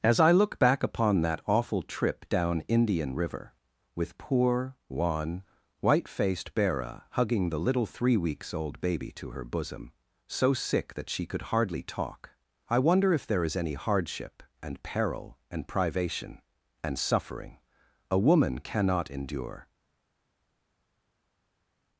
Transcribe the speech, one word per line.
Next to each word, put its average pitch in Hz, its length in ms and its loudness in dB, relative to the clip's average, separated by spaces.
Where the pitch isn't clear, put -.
As 117 160 4
I 165 120 8
look 196 260 4
back 131 240 4
upon 104 400 2
that 80 240 0
awful 107 380 0
trip - 440 -2
down 87 340 2
Indian 98 520 2
River, 80 400 -6
with 85 220 -4
poor, 123 580 0
wan, 82 540 -2
white 131 280 2
faced - 480 -2
Bera 65 560 -2
hugging 104 400 2
the 78 80 0
little 117 260 0
three 120 320 2
weeks' 82 360 -2
old 80 280 -4
baby 85 300 -2
to - 180 -10
her 62 140 -8
bosom, 60 480 -6
so 131 300 2
sick - 400 -4
that - 160 -8
she 87 160 -4
could - 280 -6
hardly 104 300 0
talk, - 460 -8
I 120 100 2
wonder 185 340 4
if - 140 -2
there 92 160 2
is 82 140 -2
any 82 160 -2
hardship, 90 680 -2
and 73 220 -8
peril, 60 540 -4
and 78 160 -6
privation, 85 720 -2
and 73 160 -2
suffering, 55 640 -4
a 95 80 2
woman 110 420 4
cannot 95 520 -2
endure. 65 560 -8